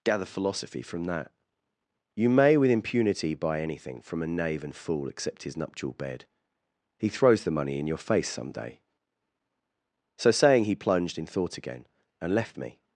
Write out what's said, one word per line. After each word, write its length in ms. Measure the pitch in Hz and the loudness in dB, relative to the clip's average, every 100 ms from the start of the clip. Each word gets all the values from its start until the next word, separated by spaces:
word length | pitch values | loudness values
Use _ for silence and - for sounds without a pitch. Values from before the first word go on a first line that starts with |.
Gather 220 | - 107 | 0 0
philosophy 560 | 92 - 98 98 - - | -2 -4 -4 -4 -10 -10
from 240 | 62 85 | -8 -6
that: 260 | 87 85 67 _ _ _ _ _ _ _ _ | -4 -4 -6 _ _ _ _ _ _ _ _
you 140 | - 120 | 0 4
may 280 | 127 139 151 | 6 6 6
with 140 | 135 | 4
impunity 640 | 113 - 120 110 92 80 | 2 2 2 2 0 -2
buy 260 | 78 80 78 | -2 -2 -2
anything 400 | 80 73 - 62 | -4 -6 -10 -14
from 200 | - 82 | -8 -6
a 60 | 80 | -2
knave 360 | 85 82 78 | -2 -2 -4
and 120 | 73 | -8
fool 320 | - - 78 69 | -12 -4 -4 -4
except 360 | - - - | -6 -8 -8
his 120 | 73 | -10
nuptial 380 | 78 78 - 69 | -8 -8 -6 -10
bed. 320 | 62 67 64 - _ _ _ _ _ _ _ | -6 -10 -10 -16 _ _ _ _ _ _ _
He 100 | 107 | -4
throws 340 | - 131 110 | 4 6 6
the 80 | - | 2
money 280 | 78 69 69 | -2 -2 -4
in 80 | 76 | -4
your 100 | 78 | -6
face 320 | - 104 76 | 0 0 0
some 220 | - 64 | -8 -10
day." 300 | 57 57 - _ _ _ _ _ _ _ _ _ _ _ _ _ - | -10 -12 -14 _ _ _ _ _ _ _ _ _ _ _ _ _ 2
So 140 | 120 | 2
saying 340 | - 147 127 | 6 6 6
he 100 | 107 | 4
plunged 420 | 95 - 92 87 - | 0 2 0 0 -6
in 80 | |
thought 320 | 80 98 87 - | -6 -4 -4 -6
again, 300 | 64 62 - _ _ _ | -12 -12 -18 _ _ _
and 160 | 85 | -4
left 220 | 104 113 - | -2 -4 -10
me. 240 | 62 - _ | -12 -14 _